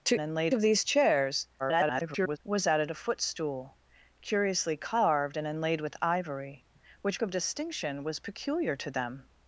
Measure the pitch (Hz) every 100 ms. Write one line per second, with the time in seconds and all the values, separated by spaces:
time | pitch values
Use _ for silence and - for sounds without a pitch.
0 | - 240 156 160 160 233 214 214 - 285
1 | 254 147 135 143 - _ 135 151 151 127
2 | 165 151 180 147 - 202 170 156 151 160
3 | - - - - 151 131 131 _ _ -
4 | _ _ - 208 202 185 170 156 - 233
5 | 190 147 143 151 151 156 160 160 151 -
6 | 170 175 170 139 139 - _ _ - -
7 | 202 190 208 180 - - 320 - 151 143
8 | 147 151 - - - 320 247 139 151 135
9 | 123 131 - _